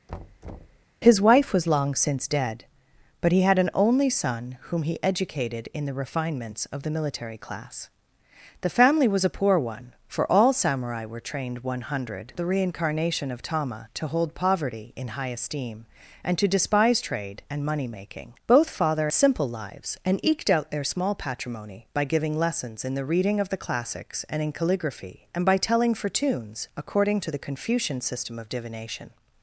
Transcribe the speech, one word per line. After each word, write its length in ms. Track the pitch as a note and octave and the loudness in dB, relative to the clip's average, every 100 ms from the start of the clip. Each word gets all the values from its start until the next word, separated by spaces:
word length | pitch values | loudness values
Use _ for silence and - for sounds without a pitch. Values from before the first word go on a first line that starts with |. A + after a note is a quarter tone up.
| _ E2+ - - - - - _ _ _ | _ -12 -12 -16 -14 -14 -18 _ _ _
His 180 | A3+ G3 | 6 8
wife 300 | G#3 C4 - | 8 6 6
was 160 | F#3 E3 | 0 2
long 280 | D3 C#3 | 2 2
since 340 | C#3 - C#3 - | 0 0 -2 -2
dead, 340 | D3 B2 A2 - _ _ _ _ _ | -2 -2 -6 -14 _ _ _ _ _
but 120 | E3+ | 2
he 80 | F#3 | 4
had 180 | F#3 F#3 | 6 4
an 100 | F3+ | 2
only 360 | - G#3+ B3+ C#4 | 4 4 4 2
son 480 | - C#3 A#2 B2 B2+ - | 0 -2 -4 -6 -12 -4
whom 160 | E3+ | -2
he 200 | D3+ - | -2 0
educated 640 | F#3+ F#3 F#3 D3 A#2 A#2 A#2 | -2 0 -4 -2 -4 -4 -6
in 120 | D3+ | -4
the 80 | C#3+ | -4
refinements 720 | C3+ C3+ E3 D#3+ C#3 A2+ G#2 - | -4 -2 -2 -2 -4 -6 -8 -8
of 160 | C#3 | -6
the 80 | D3+ | -4
military 460 | D#3 D3+ - A#2 A2 | -2 -2 -4 -10 -10
class. 520 | - G2+ A#2+ - - _ _ _ _ - - - | -10 -10 -10 -14 -16 _ _ _ _ -20 -20 -4
The 80 | F3+ | -2
family 400 | - B3+ D#4 B3 | 6 6 6 4
was 160 | G3 | 4
a 120 | F3+ - | 0 2
poor 220 | G3+ F#3 | 2 4
one, 360 | A#2+ A2 B2 _ _ | 2 -6 -12 _ _
for 240 | - - | -4 4
all 220 | F#3+ A#3+ | 6 6
samurai 520 | C4 E3 C3+ A#2+ A#2 | 4 0 0 -4 -6
were 140 | A2 A#2 | -6 -8
trained 460 | - C#3+ B2+ A#2+ | -8 -6 -6 -6
one 160 | B2+ B2+ | -4 -4
hundred 500 | A#2 C#3 A#2+ G2 A2+ - | -4 -4 -4 -6 -8 -4
The 80 | |
Reincarnation 880 | F3 F#3+ F#3 - E3 D#3 E3 - C3+ | 0 0 0 0 -2 0 0 -2 -4
of 100 | A#2+ | -6
Tama 460 | - D#3+ C#3 A2 A2 | -4 -2 -2 -6 -12
to 120 | - D3+ | -8 -4
hold 260 | E3 E3 | -2 -2
poverty 600 | - F#3 F#3+ C#3+ A2+ A2 | 0 0 2 0 -6 -12
in 140 | - B2 | -8 -8
high 180 | A#2+ C3 | -6 -6
esteem 600 | A#2+ - D3 A#2+ A2 A#2 - - - | -6 -6 -6 -6 -8 -16 -20 -20 -8
and 160 | - F3 | -2 2
to 80 | G3 | 2
despise 540 | F#3 - G#3 A3+ A#3+ | 2 2 4 6 4
trade 420 | - A#2+ G2+ G2+ - | 0 -6 -6 -12 -6
and 160 | D3 D3 | -4 -2
money 220 | D3+ B2+ | -2 -4
making. 480 | G#2+ G2 - A#2+ A#2+ - | -6 -12 -12 -14 -16 6
Both 240 | B3+ D#4+ | 6 6
father 400 | - D#3+ D#3 D3+ | 2 2 2 0
simple 380 | - C#4 C4 C3 | 4 4 4 -2
lives 480 | A#2 G2+ - - - | -2 -8 -10 -12 -6
and 160 | - F#3+ | 0 0
eked 260 | D#4 D4+ - | 2 0 2
out 220 | E3 - | 2 0
their 140 | D3+ | -4
small 300 | C#3 - F#3 | -4 -2 -2
patrimony 720 | G3+ D3 B2+ B2 A2+ G#2+ G2+ _ | -2 -6 -6 -8 -8 -10 -14 _
by 120 | C#3+ | -2
giving 320 | C#3+ D#3 D3+ D#3 | 0 0 2 0
lessons 480 | E3 - A#2+ A2 | 0 -2 -8 -6
in 80 | C3 | -4
the 100 | C3+ | -2
reading 380 | C3+ F3 F#3+ G#3 | 0 2 2 0
of 80 | G3 | 0
the 80 | G3 | -4
classics 680 | - B2+ A#2+ - - - - | -2 -4 -4 -10 -8 -10 -4
and 120 | D3+ | -2
in 120 | D3+ | -2
calligraphy, 720 | - E3 F#3 D3+ - F#2 - _ | 0 0 2 -2 -4 -14 -14 _
and 100 | F3 | 0
by 120 | F3+ F#3+ | 2 2
telling 360 | - A#3 A#3+ | 2 2 2
for 140 | A3+ G3+ | 0 -2
tunes 640 | - C#4+ D#3+ G#2+ A2 - - | 0 0 0 -4 -12 -10 -10
according 420 | - G3+ G3+ G#3 | -2 2 2 2
to 120 | - | -2
the 120 | C#3+ | -6
Confucian 560 | - C#3 - A#3+ - C3 | -6 -6 -2 0 0 -4
system 400 | - B2 - A#2 | -4 -6 -8 -10
of 80 | A2 | -6
divination. 640 | B2 A#2 A2+ A2+ - - _ _ _ | -6 -6 -8 -8 -10 -12 _ _ _